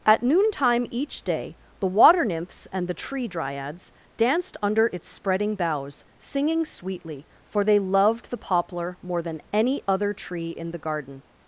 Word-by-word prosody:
At 215 +2 +6
noontime 265 - +3
each 270 +5 -4
day - - -3 0.2
the 190 - +2
Water 275 - +8
Nymphs 175 -5 -4
and 185 -1 -2
the 180 - -2
Tree 255 +7 -4
Dryads 145 -1 -6 0.2
danced 295 +11 +1
under 220 +3 +3
its 180 -2 -4
spreading 205 +2 0
boughs, 150 -6 -3
singing 315 +4 0
sweetly, 175 - -7 0.2
for 205 -1 0
they 210 0 +6
loved 200 +4 +2
the 245 - -3
Poplar 175 -2 -2
more 175 -2 -2
than 160 -2 -7
any 235 +6 +2
other 205 +1 +2
tree 170 -4 -6
in 165 0 -7
the 170 - -7
garden. 150 -4 -6
190 Hz, 160 wpm, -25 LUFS, 170-235 Hz, 0.2 s, Water